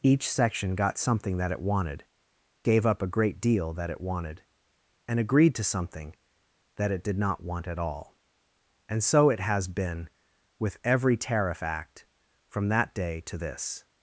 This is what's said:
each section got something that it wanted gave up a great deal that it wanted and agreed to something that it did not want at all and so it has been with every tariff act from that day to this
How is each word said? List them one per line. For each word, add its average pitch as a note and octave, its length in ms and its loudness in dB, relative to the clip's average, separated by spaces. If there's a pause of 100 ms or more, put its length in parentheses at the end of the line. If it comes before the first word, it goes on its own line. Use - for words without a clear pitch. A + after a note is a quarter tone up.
each C3+ 240 4
section G#2+ 460 0
got G2 240 0
something G#2+ 400 0
that F2+ 140 0
it C#2 100 -4
wanted F2+ 440 -2 (580)
gave A2 220 4
up G#2+ 160 2
a F#2 120 -4
great A2 260 0
deal G2 340 2
that E2+ 180 -4
it - 100 -8
wanted E2+ 400 -6 (680)
and A#2 120 0
agreed C3 360 6
to A2 80 -4
something E2 520 -4 (600)
that G#2 140 0
it F#2 120 -2
did G2 160 -2
not G2 240 0
want F2 240 -6
at E2+ 100 -6
all D#2 380 -6 (760)
and A2 140 -2
so D3 260 6
it A2 100 2
has G2 280 0
been F2 420 -4 (480)
with G#2 260 -4
every B2+ 340 2
tariff G2+ 440 -2
act D#2+ 440 -8 (420)
from G2+ 220 -2
that A2 260 0
day E2+ 260 -4
to - 160 -10
this - 500 -8 (180)